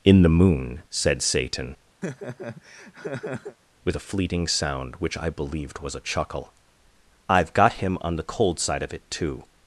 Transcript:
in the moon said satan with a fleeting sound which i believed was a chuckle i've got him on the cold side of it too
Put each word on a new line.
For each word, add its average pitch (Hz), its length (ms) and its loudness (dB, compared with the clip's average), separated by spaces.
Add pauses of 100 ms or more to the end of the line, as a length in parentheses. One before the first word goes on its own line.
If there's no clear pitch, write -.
in 95 200 10
the 85 60 8
moon 80 600 4
said 69 320 -2
satan 65 540 -4 (2000)
with 90 120 -2
a - 120 -8
fleeting 87 420 -2
sound 67 480 -4
which - 220 -4
i 82 100 -6
believed 73 520 -8
was 76 140 -10
a 67 60 -10
chuckle - 540 -6 (760)
i've 90 240 4
got 101 320 4
him 92 160 0
on 85 160 -4
the 78 80 -6
cold 90 380 0
side 71 240 -4
of 73 100 -10
it - 160 -14
too 69 360 -6 (220)